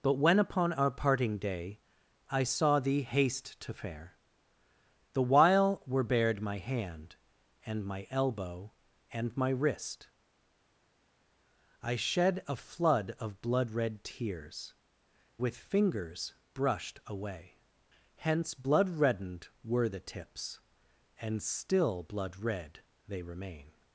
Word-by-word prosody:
But 140 Hz, -1 st, +4 dB
when 165 Hz, +8 st, +6 dB
upon 180 Hz, -4 st, +2 dB
our 140 Hz, -3 st, +3 dB
parting 125 Hz, -5 st, +2 dB
day 95 Hz, 0 st, -5 dB, 0.5 s
I 135 Hz, -1 st, +2 dB
saw 145 Hz, +3 st, +4 dB
thee 140 Hz, +1 st, +1 dB
haste 135 Hz, +1 st, 0 dB
to 115 Hz, -, -7 dB
fare, 85 Hz, -4 st, -11 dB, 1.0 s
The 130 Hz, -, +2 dB
while 185 Hz, +10 st, +7 dB
were 130 Hz, 0 st, +1 dB
bared 115 Hz, -3 st, +2 dB
my 100 Hz, -1 st, -3 dB
hand 90 Hz, -8 st, -6 dB, 0.5 s
and 110 Hz, -2 st, -4 dB
my 95 Hz, 0 st, -7 dB
elbow 105 Hz, -8 st, -2 dB, 0.4 s
and 115 Hz, +1 st, -4 dB
my 130 Hz, -1 st, +2 dB
wrist; 135 Hz, +3 st, -1 dB, 1.8 s
'I 120 Hz, +1 st, -1 dB
shed 180 Hz, +9 st, +2 dB
a 140 Hz, -, -2 dB
flood 145 Hz, -, +1 dB
of 105 Hz, -3 st, -8 dB
blood 125 Hz, +1 st, +1 dB
red 110 Hz, -2 st, -3 dB
tears 90 Hz, -10 st, -7 dB, 0.6 s
with 125 Hz, 0 st, -2 dB
fingers 105 Hz, -, -1 dB, 0.2 s
brushed -, -, -1 dB
away; 95 Hz, -3 st, -9 dB, 0.6 s
Hence 160 Hz, +1 st, 0 dB
blood 145 Hz, +9 st, +4 dB
reddened 100 Hz, -, 0 dB, 0.2 s
were 120 Hz, 0 st, +2 dB
the 95 Hz, -3 st, -8 dB
tips -, -, -9 dB, 0.6 s
and 110 Hz, -2 st, -3 dB
still 155 Hz, -, +1 dB
blood 95 Hz, +1 st, -6 dB
red 95 Hz, -8 st, -5 dB, 0.3 s
they 95 Hz, -3 st, -6 dB
remain.' 85 Hz, -4 st, -11 dB
115 Hz, 120 wpm, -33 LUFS, 95-140 Hz, 1.8 s, while